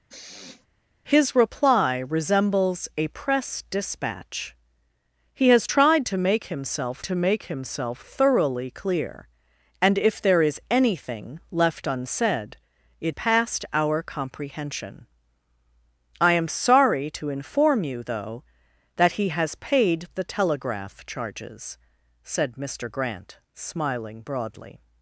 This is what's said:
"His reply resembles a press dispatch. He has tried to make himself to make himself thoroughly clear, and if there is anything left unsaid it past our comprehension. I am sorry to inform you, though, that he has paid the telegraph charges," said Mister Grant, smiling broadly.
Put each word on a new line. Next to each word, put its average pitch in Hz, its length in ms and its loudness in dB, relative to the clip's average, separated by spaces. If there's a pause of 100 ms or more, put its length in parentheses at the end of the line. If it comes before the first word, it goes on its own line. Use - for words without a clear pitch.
(1040)
"His 285 300 4
reply 220 640 4
resembles 185 880 2 (100)
a 156 80 0
press - 640 -4
dispatch. - 880 -8 (760)
He 262 180 4
has 240 180 6
tried 294 400 4
to 185 200 0
make 208 200 2
himself 135 580 -6
to 180 200 -2
make 208 200 0
himself 135 580 -6
thoroughly 147 680 2
clear, - 600 -4 (500)
and 196 180 4
if 208 220 2
there 180 220 4
is 151 180 0 (100)
anything 156 720 -2 (100)
left 170 360 2
unsaid 131 720 -2 (420)
it 160 160 -2
past 226 640 0
our 151 280 0
comprehension. 143 1040 -8 (1120)
I 170 140 4
am 165 120 0
sorry 202 720 2
to 147 120 -4
inform 240 520 2
you, 123 220 -6
though, 113 400 -6 (500)
that 175 180 4
he 202 180 -2
has 156 260 -2
paid 180 580 0
the 185 100 -6
telegraph 131 800 -4
charges," 110 720 -10 (440)
said 131 340 -2
Mister 131 320 -8
Grant, 113 520 -6 (140)
smiling 120 680 -6
broadly. 110 580 -8 (220)